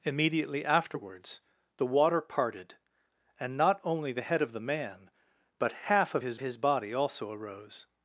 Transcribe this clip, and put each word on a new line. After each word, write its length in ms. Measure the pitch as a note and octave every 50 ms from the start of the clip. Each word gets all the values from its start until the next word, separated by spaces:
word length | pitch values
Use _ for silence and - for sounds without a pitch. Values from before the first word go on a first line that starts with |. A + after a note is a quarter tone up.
| _
Immediately 600 | D#3 C#3 D3 D#3 D3+ D#3 D#3+ D3+ - C#3+ C3+ -
afterwards 760 | D3 D3 C#3 C3 - - G#2 G2+ F#2+ F#2 F#2 F2+ - - - _ _ _ _ _ _ _
the 80 | _ C3+
water 360 | B2 B2+ C#3+ D3 E3 E3 E3
parted, 540 | D#3 - - - B2+ A#2 G#2+ F#2+ F#2 - - _ _ _ _ _ _ _ _ _ _ _ _ _
and 160 | C3 B2+ C3
not 240 | C3+ D#3 F#3 G3 - -
only 280 | E3+ E3 D#3+ D3+ C#3
the 100 | A#2+ B2
head 200 | A#2+ - E3+ D#3
of 100 | D3+ B2+
the 80 | A2+ A2
man, 500 | A2 C3 D3 D#3 C3+ G#2 F#2+ F#2+ F#2+ F#2 _ _ _ _ _ _ _ _ _ _
but 140 | A#2+ A#2 - - -
half 320 | - G#3 G3+ F3+ - -
of 80 | C#3+
his 180 | B2 B2+ A#2 A#2
his 160 | C3+ C3 A#2+
body 380 | A2+ A#2+ C#3 C#3+ B2+ G#2+ G2+ A#2
also 380 | C3 C#3+ C#3+ - - A2 G#2
arose. 560 | G#2+ G#2 A2 G#2 G2 G2+ G#2+ G#2+ - - - _ _ _